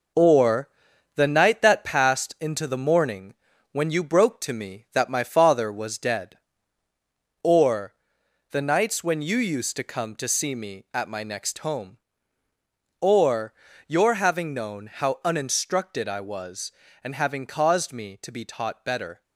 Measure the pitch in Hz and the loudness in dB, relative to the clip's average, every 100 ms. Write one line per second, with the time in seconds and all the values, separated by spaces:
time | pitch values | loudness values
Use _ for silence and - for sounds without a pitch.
0 | _ - 170 147 120 113 139 _ _ _ | _ 4 6 8 6 2 -6 _ _ _
1 | _ - 147 151 190 226 220 202 - 147 | _ 0 2 6 4 6 4 4 0 2
2 | 131 131 - - 156 156 151 131 139 170 | 2 2 -6 -8 -8 -6 -6 -4 2 2
3 | 147 98 98 _ _ _ _ 139 160 165 | 2 -4 -12 _ _ _ _ -4 -2 -2
4 | 151 170 226 - - 117 98 98 _ 131 | 2 4 4 0 -8 -8 -8 -12 _ -2
5 | 123 127 120 165 165 123 110 104 107 110 | 0 -2 0 4 6 4 -2 -6 -8 -4
6 | 123 113 95 _ _ _ _ _ _ _ | -4 -4 -6 _ _ _ _ _ _ _
7 | _ _ _ _ 165 170 139 110 98 _ | _ _ _ _ 4 6 6 2 -6 _
8 | _ _ _ _ _ 143 143 160 220 - | _ _ _ _ _ -4 0 0 0 -2
9 | 170 156 151 226 220 139 - - - - | -2 -2 -2 -2 -2 -2 -4 -8 -8 -8
10 | 110 107 127 - 147 127 104 98 _ 127 | -8 -8 -4 -4 -4 -6 -10 -14 _ -8
11 | 104 107 107 101 - - 156 139 95 110 | -6 -8 -8 -8 -8 -6 -6 -6 -8 _
12 | _ _ _ _ _ _ _ _ _ _ | _ _ _ _ _ _ _ _ _ _
13 | 185 208 151 117 110 _ _ - _ 160 | 4 4 4 0 -6 _ _ -20 _ 2
14 | 220 214 185 170 165 131 107 104 104 - | 2 2 0 0 -6 -6 -8 -10 -14 -4
15 | 139 131 170 165 131 - - 185 185 131 | -2 -2 -2 -4 -2 -4 -2 -4 -4 -8
16 | 104 101 98 101 92 95 - _ _ _ | -6 -6 -8 -10 -10 -12 -16 _ _ _
17 | 127 135 143 139 131 151 156 180 - 123 | -12 -4 -4 -4 -10 0 2 2 -2 -10
18 | 104 95 - 117 113 - 110 - - 123 | -12 -14 -14 -12 -12 -6 -6 -6 -6 -6
19 | 90 85 _ | -8 -14 _